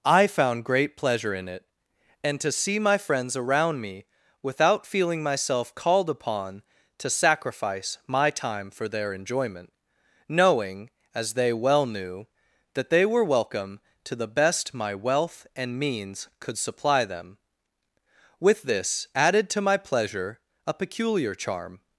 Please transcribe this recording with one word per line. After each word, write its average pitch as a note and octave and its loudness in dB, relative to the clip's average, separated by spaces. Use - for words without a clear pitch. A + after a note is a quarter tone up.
I F3 8
found B2 0
great C3+ 0
pleasure A#2 0
in F#2 -6
it, F2+ -12
and D3 -4
to D3+ 0
see G3+ -2
my G3+ 2
friends B2+ -2
around C#3 0
me G2 -10
without D#3+ 2
feeling E3+ 0
myself C3+ -2
called F3+ 2
upon G2+ -6
to - -6
sacrifice A#2 0
my C#3 2
time G#2 -6
for A2 -8
their G#2 -4
enjoyment, G2 -6
knowing A#2+ 2
(as A2 -6
they B2 2
well C3+ 4
knew) G2 -8
that B2+ -4
they E3+ 6
were A3+ 2
welcome G#2+ 0
to - -8
the A#2 -4
best D3 0
my G#2 -4
wealth C3+ -2
and B2 -6
means A2 -6
could A#2 -8
supply C3+ 0
them F2+ -12
with G#3 4
this G#2 -2
added F#3 4
to G#3 -4
my G3 2
pleasure G#2 -2
a D#3 -4
peculiar F#3 -2
charm. F2+ -8